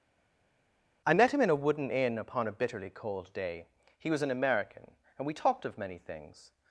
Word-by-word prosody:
I - - +7
met 245 +4 +7
him 290 - +3
in 245 - +5
a - - +6
wooden 145 -1 0
inn 125 -3 +1
upon 115 +2 -3
a - - -3
bitterly 105 -3 -4
cold 95 -1 -8
day. 85 0 -6 0.3
He 160 - -4
was 155 -2 +1
an 145 -2 0
American, 130 +2 -1 0.2
and 135 - -5
we 155 - -2
talked 260 - +1
of - - -7
many 95 -4 -8
things. 80 -4 -15
125 Hz, 195 wpm, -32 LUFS, 95-150 Hz, 0.3 s, I